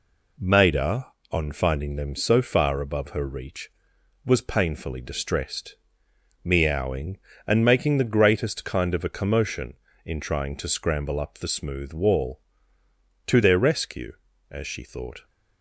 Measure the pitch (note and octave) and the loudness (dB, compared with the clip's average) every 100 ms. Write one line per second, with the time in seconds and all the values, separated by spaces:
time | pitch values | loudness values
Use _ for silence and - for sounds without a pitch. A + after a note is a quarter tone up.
0 | _ _ _ - F#2 G2 F#2+ D2 D2 A#2 | _ _ _ -8 4 6 6 4 0 -2
1 | - _ _ E2 D2+ - F2 D2+ D2 C#2+ | -6 _ _ -4 -4 0 0 0 -2 -6
2 | C#2+ C2+ - A#2+ B2 - D2 C#2 C#2+ C#2+ | -6 -6 2 2 4 2 2 0 -4 -6
3 | C#2 - C#2 C2 C2+ - - _ _ _ | -4 -6 -6 -6 -10 -14 -16 _ _ _
4 | _ _ B2 B2+ - A2 F2 D2 - B1+ | _ _ 2 2 2 0 0 -2 -6 -8
5 | B1 - - D#2+ C2+ - - - _ _ | -8 -8 -2 -2 -4 -12 -14 -20 _ _
6 | _ _ _ _ F2 F2+ D#2 C#2+ C2 C2 | _ _ _ _ 2 4 4 0 -4 -6
7 | E2 G2 _ - - A2 A#2 B2+ D3 C#3+ | -8 -10 _ -16 0 4 6 4 2 0
8 | A#2+ G#2+ G#2+ A2 A2 - - G2 F2+ E2+ | 2 4 4 4 -2 -6 -4 0 0 0
9 | E2+ - G2 A2+ A2 - B1+ - _ _ | -4 -4 0 2 0 -4 -10 -12 _ _
10 | - D#2+ - D2 C#2 C#2+ E2+ - E2+ D2+ | -8 -8 -4 -4 -4 -6 -6 -4 -2 -2
11 | C#2+ C#2+ C#2+ - F2 - D2+ C#2 C#2 D#2+ | -2 -4 -6 -8 -4 -4 -4 -8 -8 0
12 | G2+ F2+ B1+ B1+ _ _ _ _ _ _ | 2 2 0 -10 _ _ _ _ _ _
13 | _ _ - B2 G2+ F#2 C3 D#3 - - | _ _ 2 4 6 4 4 0 -6 -8
14 | A1+ - _ _ _ C#2+ C#2 - - - | -12 -14 _ _ _ -12 -10 -12 -12 -10
15 | B1 - _ _ _ _ | -10 -12 _ _ _ _